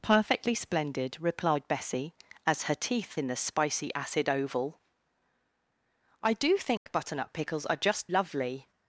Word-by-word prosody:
"Perfectly 215 +2 +4
splendid!" 145 - -2
replied 165 -4 +1
Bessie, 145 +1 -3 0.3
as 155 -2 +4
her 150 - +2
teeth 225 - -2
in 135 - -1
the 125 - -2
spicy 150 -1 +1
acid 145 +1 -1
oval. 135 0 0 1.4
"I 220 0 +5
do 310 - +4
think 245 - -2
butternut 155 -5 -3
pickles 155 -1 -3
are 165 - +3
just 205 +1 +1
lovely!" 140 -8 -1
155 Hz, 135 wpm, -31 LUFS, 140-195 Hz, 1.4 s, I